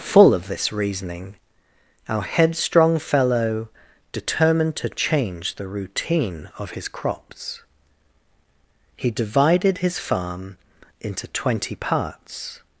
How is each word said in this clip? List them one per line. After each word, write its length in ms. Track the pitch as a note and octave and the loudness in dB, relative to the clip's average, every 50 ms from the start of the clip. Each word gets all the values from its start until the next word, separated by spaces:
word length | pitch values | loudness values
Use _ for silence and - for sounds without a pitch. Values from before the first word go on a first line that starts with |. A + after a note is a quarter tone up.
Full 320 | - - - G3 G3+ D3 G#2 | -10 6 8 10 10 10 8
of 140 | F2 F2+ | 4 0
this 260 | F#2+ F#2+ - - - G#2+ | -6 -6 -4 -4 -4 -2
reasoning, 640 | G#2 G#2 G2+ G2 F#2 F#2+ F2 F2 E2+ F#2 F#2+ F#2+ _ _ _ _ _ _ _ _ _ _ _ _ _ _ - | -2 -2 -2 -4 -6 -8 -8 -10 -10 -12 -14 -16 _ _ _ _ _ _ _ _ _ _ _ _ _ _ -4
our 140 | A2+ G#2+ F#2+ | -4 -4 -4
headstrong 760 | - - - E3 E3 E3 - - - - E3+ D#3+ E3 E3 D#3 | -2 2 2 2 2 2 -4 -6 2 4 4 6 6 2 0
fellow 680 | - - - C#3 C3 B2+ B2 A#2+ A2+ A2+ A2 A2 A2+ - _ - - _ _ _ _ _ | 0 0 2 2 4 4 2 2 2 0 -2 -4 -6 -8 _ -20 -20 _ _ _ _ _
determined 640 | - A2 - - - - D#3+ D#3+ E3 E3 D#3+ D#3+ D3+ | -10 -8 -6 -6 0 2 2 2 4 2 0 0 -2
to 120 | - - A2+ | -4 -6 -6
change 680 | - - - - D#3+ D3 B2 G2 F2+ E2+ - - - | -4 -4 -2 0 0 0 0 -2 -6 -8 -10 -10 -8
the 120 | - G2 | -8 -10
routine 840 | F#2+ G2 G2+ G2 F#2+ _ - - - E3 E3+ B2 G2 F2 D#2 D#2+ F2 - | -6 -6 -6 -6 -6 _ -8 -2 0 0 0 0 -2 -4 -8 -12 -14 -10
of 140 | - G#2 F#2+ | -10 -10 -8
his 180 | - G2+ - - | -8 -10 -10 -10
crops. 720 | - - - C3 - - _ _ - - - - - - _ _ _ _ _ _ _ _ _ _ _ _ _ _ _ _ _ _ _ _ _ _ _ _ _ _ _ | -12 -6 -4 -4 -4 -4 _ _ -18 -14 -14 -14 -14 -14 _ _ _ _ _ _ _ _ _ _ _ _ _ _ _ _ _ _ _ _ _ _ _ _ _ _ _
He 120 | - - B2 | -4 -4 -2
divided 680 | A2 - A2+ G#2 - C#3 C#3 D#3 F3 F3+ F3+ G3 F#3 | -2 -2 -4 0 2 4 4 6 4 4 2 0 0
his 220 | - F3+ F3+ - - | 0 -2 -4 -4 -4
farm 580 | - - B2 F#2+ F2+ F2+ F2+ F2+ F#2+ F#2+ F#2 _ _ _ _ _ - _ _ _ | -4 -2 -2 -2 -2 -4 -6 -8 -8 -12 -14 _ _ _ _ _ -20 _ _ _
into 280 | - G#2+ F#2+ - - | -8 -6 -6 -6 -10
twenty 480 | - - - - C3 A#2 G#2+ - - G#2+ | -8 -10 -4 -2 -2 -2 -2 -4 -8 -8
parts. 840 | - - - D#3+ D3 G2 D2+ - _ _ - - - - - - - _ _ _ _ | -8 -4 -2 -2 -2 -2 -4 -8 _ _ -16 -14 -14 -14 -14 -16 -18 _ _ _ _